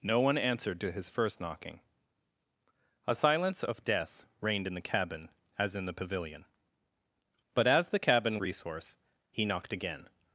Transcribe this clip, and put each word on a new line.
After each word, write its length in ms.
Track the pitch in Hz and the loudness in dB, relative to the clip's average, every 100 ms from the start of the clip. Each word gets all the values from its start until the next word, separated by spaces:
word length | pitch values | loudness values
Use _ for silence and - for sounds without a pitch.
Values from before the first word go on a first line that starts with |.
No 160 | 101 117 | 2 4
one 180 | 135 143 | 4 2
answered 420 | 120 120 104 87 | 0 0 -2 -2
to 100 | 98 | -4
his 180 | 90 90 | -4 -4
first 300 | - 110 - | -2 -2 -2
knocking. 400 | 85 78 82 82 _ _ _ _ _ _ _ _ _ _ _ _ - | -8 -8 -12 -14 _ _ _ _ _ _ _ _ _ _ _ _ -2
A 80 | |
silence 480 | 120 151 160 185 185 | 2 4 4 0 -2
of 200 | - 113 | -4 -2
death 420 | - 98 80 - - _ | 0 0 -2 -10 -20 _
reigned 280 | 107 104 92 | -2 0 -2
in 60 | |
the 80 | 90 | -6
cabin 480 | - 107 90 80 82 _ _ - | -2 -2 -2 -6 -14 _ _ -4
as 180 | 101 | -2
in 100 | 98 | -2
the 80 | 92 | -6
pavilion; 520 | 87 92 95 80 76 - _ _ _ _ _ _ _ _ _ _ | -6 -6 -4 -6 -12 -20 _ _ _ _ _ _ _ _ _ _
but 140 | - 117 | 2 6
as 220 | 147 175 | 4 4
the 100 | 202 | 0
cabin 400 | - 120 110 107 | 4 4 4 0
resource, 580 | 92 - 85 80 - - _ _ _ | -2 -4 -8 -8 -10 -20 _ _ _
he 140 | - 107 | -4 -2
knocked 260 | 90 - | -2 -4
again. 380 | 98 92 78 - _ _ | -6 -6 -8 -14 _ _